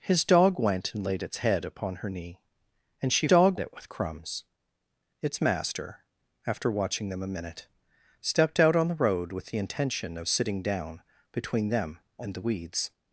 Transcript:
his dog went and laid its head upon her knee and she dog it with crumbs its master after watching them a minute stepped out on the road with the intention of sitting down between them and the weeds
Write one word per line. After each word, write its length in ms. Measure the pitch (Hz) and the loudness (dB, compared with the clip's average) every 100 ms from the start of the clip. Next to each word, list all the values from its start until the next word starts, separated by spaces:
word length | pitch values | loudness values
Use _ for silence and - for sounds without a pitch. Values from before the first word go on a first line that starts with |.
his 220 | - 180 | 2 0
dog 340 | - 180 190 180 | 6 6 6 4
went 360 | 110 95 - | 2 2 -2
and 80 | 107 | -4
laid 160 | 98 95 | -2 -2
its 160 | 92 - | -4 0
head 260 | 120 92 | 2 2
upon 340 | 85 - 101 92 | -2 -6 -6 -4
her 120 | 104 | -6
knee 340 | 92 87 87 _ _ _ _ _ _ | -6 -8 -14 _ _ _ _ _ _
and 100 | 131 | -2
she 160 | - 147 | 0 4
dog 340 | 175 185 180 | 6 6 4
it 140 | - | -6
with 140 | - - | -8 -16
crumbs 560 | - 87 78 82 - _ _ _ _ _ _ _ _ | -6 -4 -4 -10 -12 _ _ _ _ _ _ _ _
its 180 | 147 - | -6 0
master 640 | 143 87 - - 73 - _ _ _ _ - | 0 0 -4 -8 -10 -14 _ _ _ _ -6
after 240 | 107 123 | -2 -2
watching 380 | 104 95 - 101 | 0 -2 -4 -6
them 140 | 92 | -4
a 40 | 95 | -4
minute 420 | 92 85 - - _ _ _ _ _ | -6 -8 -12 -20 _ _ _ _ _
stepped 400 | - - 160 - | -2 2 2 6
out 160 | 160 165 | 6 6
on 120 | 165 | 0
the 60 | |
road 380 | 165 120 92 87 | 2 2 2 -2
with 140 | 92 - | -6 -4
the 120 | 113 | -4
intention 600 | 98 - 139 - 87 82 | -2 -2 -2 -2 -6 -6
of 100 | 85 | -4
sitting 340 | - 110 98 | -2 0 0
down 400 | 98 98 78 80 _ _ _ | -2 -2 -4 -10 _ _ _
between 380 | - - 117 104 | -8 -2 0 2
them 300 | 117 80 78 _ - | 0 -2 -8 _ -12
and 160 | 113 | -8
the 80 | 95 | -4
weeds 480 | 110 101 85 - - _ _ | -2 -4 -4 -8 -8 _ _